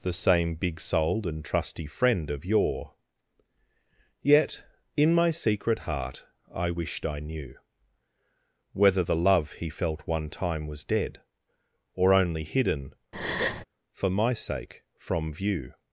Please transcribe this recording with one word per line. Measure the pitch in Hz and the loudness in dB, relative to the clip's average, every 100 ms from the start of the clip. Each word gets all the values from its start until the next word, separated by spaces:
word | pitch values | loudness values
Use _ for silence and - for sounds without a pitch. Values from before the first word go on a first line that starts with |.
The | 92 | -2
same | 85 - 87 85 | 0 4 4 2
big | 80 90 80 | 0 -4 -4
souled | - 85 80 104 87 | -2 0 2 0 -2
and | 78 | -6
trusty | 78 85 - - | -2 -2 -2 -8
friend | 76 - 123 98 73 | -10 0 0 2 -2
of | 73 | -6
yore. | 85 107 87 67 67 _ _ _ _ _ _ _ _ _ _ _ _ _ | 0 2 2 -2 -8 _ _ _ _ _ _ _ _ _ _ _ _ _
Yet, | 139 147 - - - _ _ - | 4 6 4 -8 -16 _ _ 2
in | 156 | 4
my | 170 170 | 6 4
secret | 156 113 107 - 113 | 2 0 0 0 -2
heart, | - 71 64 - - _ _ | -2 -2 -4 -8 -18 _ _
I | - 87 | -4 -2
wished | 87 80 - | -2 -4 -4
I | 80 73 | -4 -4
knew | 76 80 67 62 _ _ _ _ _ _ _ _ _ _ _ | -6 -6 -8 -14 _ _ _ _ _ _ _ _ _ _ _
Whether | - 101 92 | 2 4 4
the | 85 | 0
love | 82 90 92 78 | 2 4 2 0
he | - 82 | -8 -8
felt | - 85 78 - | -4 -4 -4 -4
one | 80 78 | -4 -4
time | - 90 80 76 | -4 -4 -2 -6
was | 73 | -10
dead, | - 110 82 - _ _ _ _ _ _ _ | -4 -2 -2 -8 _ _ _ _ _ _ _
Or | - 92 | 2 6
only | 95 90 80 | 6 4 -2
hidden, | 78 131 107 73 67 _ _ - - - - - - _ _ | -2 0 0 -2 -6 _ _ -8 -6 -2 -2 -4 -14 _ _
for | - 95 | -4 -2
my | 95 117 | 2 0
sake, | 120 - 67 58 - _ _ | 0 -4 -6 -6 -18 _ _
from | - 87 80 | -2 -2 -2
view. | 76 98 87 65 - _ | -2 -2 0 -4 -14 _